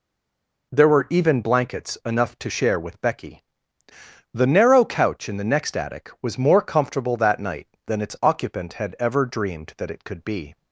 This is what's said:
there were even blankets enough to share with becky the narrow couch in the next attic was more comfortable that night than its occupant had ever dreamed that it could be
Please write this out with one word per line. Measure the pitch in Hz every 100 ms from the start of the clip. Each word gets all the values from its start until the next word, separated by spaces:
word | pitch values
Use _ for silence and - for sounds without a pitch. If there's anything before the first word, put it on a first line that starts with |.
| _ _ _ _ _ _ _
there | 123 151
were | 147 135
even | 170 165 131
blankets | 110 123 123 85 - - 117
enough | 117 117 -
to | 107
share | - 123 92
with | 82 -
becky | 120 - 76 65 _ _ _ _ _ - - - _
the | 113 127
narrow | 170 240 262
couch | 226 - 113 - -
in | 101
the |
next | 101 147 - -
attic | 71 73 - -
was | 117 107
more | 131 190
comfortable | 196 156 135 139 123 120
that | 110 104
night | 98 78 - _ -
than | 107
its | 104 -
occupant | 143 160 123 104 87
had | - 101 90
ever | 120 131
dreamed | 127 120 101 82 78 -
that | 82
it | 82
could | - 90 110
be | 104 73 - _